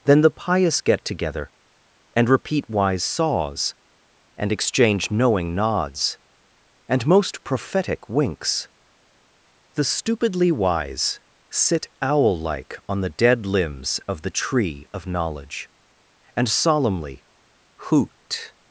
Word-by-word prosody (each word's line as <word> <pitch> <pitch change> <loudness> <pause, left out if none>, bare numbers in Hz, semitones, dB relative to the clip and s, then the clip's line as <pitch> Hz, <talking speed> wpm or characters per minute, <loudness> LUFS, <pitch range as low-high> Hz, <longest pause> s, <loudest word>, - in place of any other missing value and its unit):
Then 145 +1 +8
the 160 0 +7
pious 180 -4 +2
get - - +1
together - - -5 0.6
and 120 +1 +3
repeat 140 +2 +2
wise 100 -4 +1
saws 135 - 0 0.6
and 105 0 -3
exchange 105 -3 +3
knowing 105 -7 +2
nods 90 -9 0 0.7
and 130 -2 +1
most 190 +5 +4
prophetic 135 - -3
winks. - - 0 1.1
The 150 - +1
stupidly 185 - +1
wise 90 - 0 0.3
sit 165 -2 +2
owl 135 -8 +3
like 80 0 -6
on 100 0 -2
the 95 - -2
dead 120 0 +3
limbs 85 -9 -1
of 95 -6 -6
the - - -3
tree 85 - -1
of 95 -3 -9
knowledge, 80 -5 -5 0.7
and 125 -1 +1
solemnly, 105 - +1 0.5
hoot. - - -2
110 Hz, 110 wpm, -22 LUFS, 90-145 Hz, 1.1 s, Then